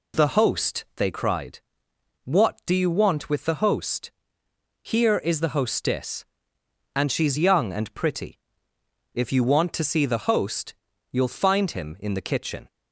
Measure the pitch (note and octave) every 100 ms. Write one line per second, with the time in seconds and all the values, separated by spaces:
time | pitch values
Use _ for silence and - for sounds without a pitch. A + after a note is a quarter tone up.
0 | _ - C#3+ - A3 F#2+ - - - -
1 | G2 - A2+ F2 C2 - _ _ _ _
2 | _ _ - D#3+ A3 - - F#3 F3+ E3+
3 | G#3 D#3 - D3 - D#3+ G#3+ A#2 - -
4 | - _ _ _ _ _ _ _ - A3+
5 | A#3 G#3 E3 D#3+ D#3 D3+ B2+ - - D#2+
6 | - - - _ _ _ _ _ _ C#3
7 | C#3+ - D3+ C3+ F3+ F3+ A2 F#2 A2 -
8 | D#3+ - E2 - _ _ _ _ _ _
9 | _ A#2+ B2 C3 A#2+ C#3+ E3+ - D#3 E3
10 | C#3 A#2 - G#3 G#2 - - - _ _
11 | _ B2 B2+ - F#3+ G3 G3 F#2+ D#2 F#2
12 | G#2 G2 - A2 - - A1+ _ _